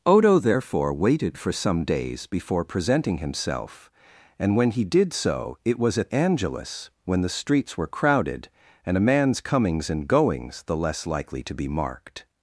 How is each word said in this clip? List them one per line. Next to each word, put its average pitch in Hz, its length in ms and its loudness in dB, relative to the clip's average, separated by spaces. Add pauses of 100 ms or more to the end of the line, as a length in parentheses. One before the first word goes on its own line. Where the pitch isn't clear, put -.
Odo 202 360 6
therefore 87 540 0
waited 101 440 0
for - 140 -4
some 85 320 0
days 64 420 -4
before 87 400 -4
presenting 104 540 -2
himself, 67 720 -8 (480)
and 101 180 2
when 120 140 4
he 113 120 -2
did 165 300 2
so 64 500 -4
it 117 140 0
was 117 200 2
at 104 120 -2
angelus, 120 760 -2 (160)
when 92 160 0
the 90 80 0
streets - 480 -2
were 82 100 -2
crowded 101 600 0 (380)
and 90 100 0
a 92 40 4
man's 131 420 2
comings 87 480 0
and 76 180 -4
goings 78 580 0
the 82 100 -2
less 80 300 -4
likely 71 360 -6
to - 120 -10
be 69 140 -6
marked. 71 560 -6 (180)